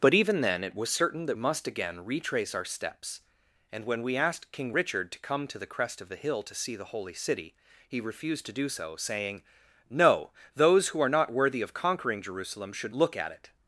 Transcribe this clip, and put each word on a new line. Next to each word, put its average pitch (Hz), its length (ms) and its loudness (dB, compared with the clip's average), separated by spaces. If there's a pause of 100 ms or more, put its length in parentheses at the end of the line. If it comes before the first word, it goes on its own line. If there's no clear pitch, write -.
But 139 140 8
even 202 260 4
then 92 220 2
it 92 120 -6
was 110 140 -4
certain 165 380 0
that 117 100 -2
must 135 300 -2
again 90 380 -4
retrace 120 480 -2
our 92 120 -4
steps; - 560 -8 (500)
and 107 140 -8
when 117 180 -2
we 127 140 0
asked 160 340 -2
King 127 220 -6
Richard 107 400 -2
to - 80 -14
come 143 280 -4
to 107 120 -12
the 95 80 -8
crest - 340 -4
of 95 80 -14
the 98 60 -8
hill 135 260 -4
to - 140 -14
see - 200 -6
the 98 140 -10
holy 95 240 -6
city, 90 420 -4 (320)
he 123 140 -4
refused 143 460 -6
to 110 120 -8
do 143 80 0
so, 80 300 -8
saying, 101 460 -4 (440)
'No; 120 440 6 (240)
those 180 340 6
who 160 120 -2
are 131 80 4
not 151 220 2
worthy 131 300 2
of 101 140 -4
conquering 123 480 0
Jerusalem 95 500 -8
should 113 220 -8
look 143 240 2
at 80 160 -6
it!' - 200 -20 (160)